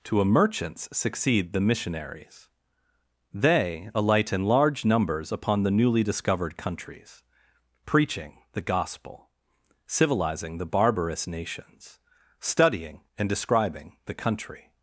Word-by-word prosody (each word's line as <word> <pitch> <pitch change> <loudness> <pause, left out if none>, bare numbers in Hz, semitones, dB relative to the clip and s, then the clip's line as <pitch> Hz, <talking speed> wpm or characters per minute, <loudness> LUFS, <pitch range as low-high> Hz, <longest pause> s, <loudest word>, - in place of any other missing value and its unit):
To 105 - +1
a 100 - +3
merchants 205 - +2
succeed 105 - 0
the 95 - 0
missionaries. 85 - -3 0.8
They 85 +4 +2
alight 105 -1 +2
in 95 0 0
large 135 +4 +3
numbers 110 -8 +1
upon 105 -1 0
the 100 - +1
newly 115 +2 +4
discovered 95 -5 -2
countries, - - -10 0.6
preaching 140 - 0
the - - -5
Gospel, - - -5 0.6
civilizing 80 +1 0
the 90 - -6
barbarous 90 -4 +1
nations, 85 -1 -10 0.4
studying 80 - +2 0.2
and 105 -1 -2
describing 110 +1 -1
the - - -8
country. - - -5
100 Hz, 115 wpm, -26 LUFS, 85-115 Hz, 0.8 s, newly